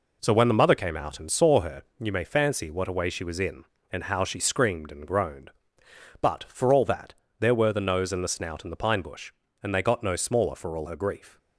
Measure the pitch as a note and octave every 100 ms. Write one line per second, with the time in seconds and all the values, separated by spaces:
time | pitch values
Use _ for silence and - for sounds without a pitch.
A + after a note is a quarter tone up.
0 | _ _ - G#2+ A#2+ A2+ D#3+ D#3 F#2 D#2+
1 | D2 - D#2+ - E3 C3+ E2 C#2 _ _
2 | A2 F#2+ E2 D3 D3 C3+ D#2+ D#2+ F#2 F2+
3 | F2+ - F2 E2+ F#2 - - _ _ F#2
4 | E2 F#2+ F#2+ F2+ - - A#2 E2+ D2+ D2
5 | D2 F#2+ F2 C#2 C2+ _ _ _ _ -
6 | - - - E2 - - B2+ C#3 A2+ F#2
7 | - - _ _ A2 A#2+ A2 G#2 F#2+ F#2
8 | F#2 F#2 F2+ - E2+ D#2 F2 E2 A2 G#2+
9 | D#2 - - _ _ _ G2+ F#2+ F#2+ A#2
10 | G2+ F2 - A#2+ F#2 - F2+ D#2+ D#2 D#2
11 | G2 - - _ _